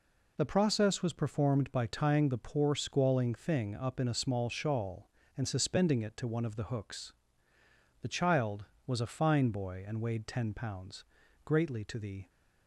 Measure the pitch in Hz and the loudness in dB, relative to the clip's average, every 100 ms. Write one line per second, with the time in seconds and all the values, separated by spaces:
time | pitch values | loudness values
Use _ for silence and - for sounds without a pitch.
0 | _ _ _ - 143 196 208 - 202 185 | _ _ _ -4 2 4 4 4 4 4
1 | 175 - - - 143 139 131 131 117 - | -2 0 -2 2 4 4 2 0 -2 0
2 | 147 147 147 123 - 147 147 143 - 143 | 2 4 2 0 -4 0 2 0 0 2
3 | 131 131 123 113 - 151 104 104 131 - | 4 4 2 -2 -2 0 0 -4 -4 -2
4 | 123 113 - 123 120 - 156 135 98 90 | -2 -2 -2 -2 -2 -2 -2 -2 -2 -10
5 | - _ _ - 131 131 - 185 180 127 | -18 _ _ -6 -2 -2 0 2 4 2
6 | 107 - 123 117 117 107 104 123 - - | 0 -6 -4 -2 -4 -4 -6 -6 -6 -14
7 | - _ _ _ _ _ _ _ _ _ | -14 _ _ _ _ _ _ _ _ _
8 | 123 - 175 160 110 104 101 _ - 120 | -8 -2 2 2 2 -6 -12 _ -4 -2
9 | 117 - 160 147 127 101 92 92 98 110 | -2 2 4 4 4 0 -6 -8 -8 -4
10 | 117 113 110 127 113 104 113 95 92 - | -2 -2 -4 -4 -4 -4 -8 -8 -12 -16
11 | - _ _ _ - 156 165 117 104 120 | -20 _ _ _ 0 0 2 -4 -6 -8
12 | 104 95 98 _ _ _ | -8 -10 -14 _ _ _